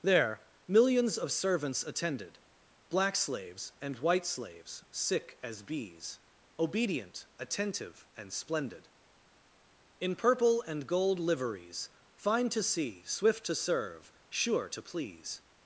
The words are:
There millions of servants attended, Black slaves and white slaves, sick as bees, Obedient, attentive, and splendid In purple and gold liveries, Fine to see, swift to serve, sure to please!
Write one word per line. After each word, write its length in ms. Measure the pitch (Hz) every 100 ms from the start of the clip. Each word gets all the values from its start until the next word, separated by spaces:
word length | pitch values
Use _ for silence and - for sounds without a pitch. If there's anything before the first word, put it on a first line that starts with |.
There 400 | 185 180 117 110 - _ -
millions 500 | 202 262 247 240 196
of 140 | 160
servants 520 | - 196 175 139 127
attended, 560 | 156 - 170 131 90 - - _ _ _ _
Black 260 | 180 196
slaves 580 | 190 - 117 90 92 - -
and 180 | 139 120
white 260 | 156 185
slaves, 580 | 180 - 101 85 - - -
sick 460 | - - 180 - -
as 200 | 120 107
bees, 560 | 101 151 104 82 - - _ _ _ -
Obedient, 680 | 160 208 233 147 92 - - -
attentive, 680 | 127 - 208 - 98 - -
and 160 | - 98
splendid 560 | - - 156 131 85 - _ _ _ _ _ _ _ _ _ _ _
In 160 | 185
purple 460 | 180 233 247 233 233
and 240 | - 151 131
gold 320 | 180 190 185
liveries, 720 | 170 151 127 98 87 90 - - -
Fine 340 | - 202 233 247
to 120 | 226
see, 420 | - 175 135 92
swift 420 | - - 208 214
to 100 | -
serve, 560 | 160 - 151 104 82 - - _
sure 400 | - 240 185 92
to 120 | -
please! 600 | - 175 123 82 - - _ _